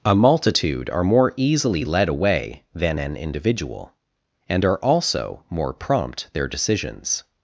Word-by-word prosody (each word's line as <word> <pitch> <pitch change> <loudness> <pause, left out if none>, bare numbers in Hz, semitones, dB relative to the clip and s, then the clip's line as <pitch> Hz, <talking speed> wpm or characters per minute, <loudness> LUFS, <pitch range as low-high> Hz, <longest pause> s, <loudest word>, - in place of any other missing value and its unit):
A 100 -1 +4
multitude 100 - +3
are 90 - -1
more 125 +7 +5
easily 130 - +1
led 90 +5 +1
away 90 +6 -1
than 85 -3 -1
an 70 +1 -5
individual, 80 +9 -4 0.6
and 90 +2 0
are 95 0 +3
also 155 +7 0
more 65 - -4
prompt 65 - -3
their 70 -1 -3
decisions. 95 +8 -2
90 Hz, 135 wpm, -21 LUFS, 75-120 Hz, 0.6 s, more